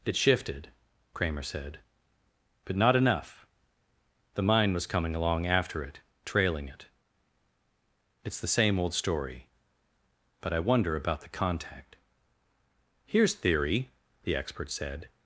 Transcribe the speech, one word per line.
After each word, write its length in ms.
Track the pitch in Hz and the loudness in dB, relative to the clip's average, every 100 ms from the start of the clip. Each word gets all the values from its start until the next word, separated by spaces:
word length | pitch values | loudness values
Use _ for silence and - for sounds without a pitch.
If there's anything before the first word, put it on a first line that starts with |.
"It 120 | - | -4
shifted," 560 | 98 139 127 - 71 - _ _ _ _ | 2 4 4 0 -10 -14 _ _ _ _
Kramer 300 | - 82 73 | -4 -2 -2
said. 360 | 69 76 71 - _ _ _ _ _ _ _ _ | -6 -8 -10 -14 _ _ _ _ _ _ _ _
"But 100 | - | -6
not 200 | 95 117 | 4 4
enough. 500 | 127 127 85 - - - _ _ _ _ _ _ _ _ | 6 4 2 -4 -20 -20 _ _ _ _ _ _ _ _
The 80 | - | -2
mine 320 | 98 110 104 | 2 4 4
was 140 | 90 - | 0 -2
coming 280 | 92 82 | -2 -2
along 300 | 82 82 82 | 0 0 0
after 380 | 87 92 87 80 | 2 2 2 -6
it, 160 | 71 - _ _ | -8 -14 _ _
trailing 420 | - 104 92 78 65 | -2 2 2 0 -8
it. 200 | - - _ _ _ _ _ _ _ _ _ _ _ _ _ | -14 -20 _ _ _ _ _ _ _ _ _ _ _ _ _
It's 160 | - - | -10 -6
the 80 | 107 | -2
same 320 | - 107 98 | 2 4 4
old 160 | 87 | 0
story, 520 | - - 80 67 64 - _ _ _ _ _ _ _ _ _ | 0 -2 -2 -4 -10 -18 _ _ _ _ _ _ _ _ _
but 140 | - | -2
I 60 | 82 | 0
wonder 360 | 92 127 85 | 2 2 2
about 260 | 78 80 78 | -2 -2 -4
the 80 | - | -8
contact." 680 | - 92 85 - 69 - - _ _ _ _ _ _ _ _ _ _ | -2 -2 -2 -6 -14 -18 -20 _ _ _ _ _ _ _ _ _ _
"Here's 300 | _ 214 214 | _ 2 4
theory," 560 | - 92 78 73 107 131 _ _ _ | 2 0 2 2 0 -2 _ _ _
the 120 | - | -4
expert 360 | 69 - - 73 | -4 -4 -10 -10
said. 380 | - 73 71 73 _ | -6 -6 -8 -12 _